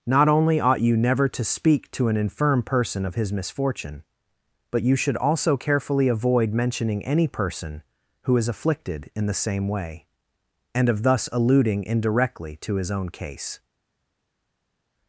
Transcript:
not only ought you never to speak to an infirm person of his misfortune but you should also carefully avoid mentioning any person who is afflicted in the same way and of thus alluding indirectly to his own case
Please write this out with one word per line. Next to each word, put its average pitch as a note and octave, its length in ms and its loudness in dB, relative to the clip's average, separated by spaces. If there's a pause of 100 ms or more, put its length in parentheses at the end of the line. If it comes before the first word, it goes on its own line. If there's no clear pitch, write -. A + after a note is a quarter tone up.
not C3+ 220 4
only D#3 320 4
ought A#2 220 2
you A#2 160 4
never B2+ 320 2
to - 140 -6
speak - 480 0
to B2 160 0
an A2 100 2
infirm B2+ 460 0
person A2+ 420 -2
of F#2 120 -4
his G#2 180 -2
misfortune F#2+ 680 -6 (680)
but A2+ 120 0
you C3 120 4
should C3 220 -2
also D3+ 400 0
carefully C#3 520 0
avoid A#2 460 2
mentioning A2+ 500 -2
any D#3+ 220 2
person D#2+ 560 -6 (420)
who B2 140 2
is A2+ 100 0
afflicted G#2+ 680 -4
in G#2+ 100 -2
the G#2 80 -2
same G2 340 -2
way E2+ 380 -6 (680)
and B2+ 140 2
of G#2+ 140 0
thus C3 300 2
alluding A#2 520 2
indirectly A2 720 -2
to - 180 -4
his F#2+ 160 -2
own F#2+ 180 -4
case - 500 -12 (1500)